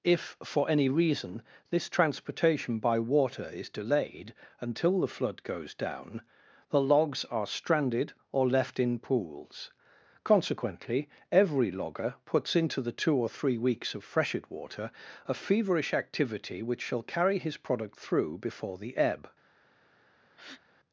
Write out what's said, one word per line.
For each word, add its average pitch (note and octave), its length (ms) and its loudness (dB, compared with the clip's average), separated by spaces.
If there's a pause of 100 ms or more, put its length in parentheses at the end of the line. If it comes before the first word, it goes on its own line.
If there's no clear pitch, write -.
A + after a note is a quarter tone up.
If - 380 2
for - 280 0
any D3 200 4
reason C3+ 540 0 (260)
this - 180 -2
transportation D3 920 0
by A#2 180 4
water A#2+ 500 2
is F2 220 -10
delayed G#2+ 640 -2 (260)
until E3 400 0
the D3 80 2
flood - 360 -4
goes E2+ 320 -6
down, E2+ 480 -6 (460)
the C#3+ 120 4
logs C#3+ 440 4
are A2 200 -2
stranded C#3 680 0 (180)
or C3 180 2
left B2+ 300 0
in B2 180 2
pools. E2 720 -4 (540)
Consequently C#3+ 840 0 (240)
every D#3 380 4
logger F#2 460 -6 (100)
puts - 300 0
into E3 260 2
the A#2 120 -4
two - 220 0
or A#2+ 140 0
three B2+ 300 -2
weeks A#2+ 340 0
of G#2 100 -10
freshet - 460 -2
water E2 420 -10 (360)
a - 80 -2
feverish F#3+ 580 0
activity A2+ 680 -4
which A#2+ 180 -4
shall A#2 220 -4
carry F#3+ 340 2
his D#3 200 -2
product A2+ 420 -2
through F#2 400 0
before G#2 400 -6
the A2 180 -10
ebb. F#2+ 340 2 (1600)